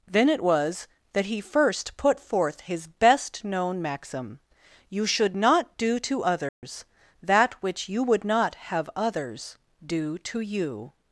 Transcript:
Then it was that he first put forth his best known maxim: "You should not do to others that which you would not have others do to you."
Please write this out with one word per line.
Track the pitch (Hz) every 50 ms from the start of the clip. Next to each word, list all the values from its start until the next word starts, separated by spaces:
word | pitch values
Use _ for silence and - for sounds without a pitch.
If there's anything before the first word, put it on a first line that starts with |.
| _
Then | _ 185 208 240 294
it | 311 -
was | - 180 165 147 147 156 180 - - _ _ _ _ _ -
that | 196 196
he | 196 226 208
first | - - - 294 302 240 - - - - -
put | - - - - -
forth | - - - 196 175 147 - -
his | - - 185 165 165
best | 165 _ _ 226 233 262 277 - - - - -
known | 202 190 185 180 180 185 185 165
maxim: | 151 143 139 - - - 131 127 104 107 - _ _ _ _ _ _ _ _ _ _
"You | 190 202 214
should | 202 - - 220 196 180
not | 196 208 233 311 349 339 _ _
do | - 226 226 233 247
to | - - 277 262
others | - 185 175 160 147 139 _ _ - - - - - _ _ _ _ _ _ _
that | - 170 196 214 240 247 -
which | _ - 190 180 - - -
you | 190 226 262
would | 247 226 202 -
not | 208 214 233 220 175 - - - -
have | 190 165 156 - -
others | 185 214 226 208 160 143 120 107 - - - - _ _ _ _ _ 160
do | 147 170 160 156 151 156 180
to | _ - - 226
you." | 220 202 208 202 175 147 120 104 117 143 _ _ _ _